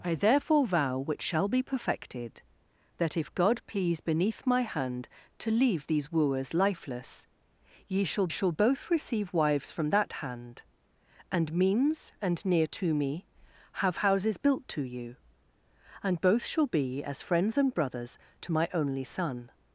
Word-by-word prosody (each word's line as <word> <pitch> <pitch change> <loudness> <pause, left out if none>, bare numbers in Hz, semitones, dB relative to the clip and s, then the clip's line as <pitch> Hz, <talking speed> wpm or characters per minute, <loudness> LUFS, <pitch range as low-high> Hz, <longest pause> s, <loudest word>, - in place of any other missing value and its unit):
I 170 -2 0
therefore 280 - +4
vow, 150 - +1
which 140 +3 -3
shall 175 +4 +1
be 255 +5 +2
perfected, 235 - -5 0.6
That 165 -1 0
if 160 - -3
God 205 +7 +3
please 175 -6 -1
beneath 175 +10 -1
my 250 0 +4
hand 130 - -4 0.3
to 225 - -2
leave 220 - +3
These 150 -1 -1
Wooers 140 -4 +1
lifeless, 170 -9 -2 0.6
ye 195 +1 +1
shall 195 +1 +1
shall 175 +2 0
both 235 - +2
receive 230 - 0
Wives 150 -4 +2
from 155 -2 -2
that 205 +1 +3
hand, 120 -3 -8 0.7
and 165 -3 0
means, 225 - +2
and 180 -2 -1
near 175 -4 +3
to 165 +1 -1
me 145 +5 -2 0.5
Have 185 -3 0
houses 200 +1 +2
built 275 -2 +1
to 150 - -3
you, 125 -1 -8 0.8
and 185 -4 0
both 195 +6 +4
shall 310 -3 +2
be 140 -3 -1
As 140 -1 -5
friends 190 +4 +1
and 270 -2 +3
brothers 125 -6 -3 0.2
to 175 - -5
my 160 +1 +2
only 140 -5 -1
son. 130 -7 -4
170 Hz, 155 wpm, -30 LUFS, 145-210 Hz, 0.8 s, therefore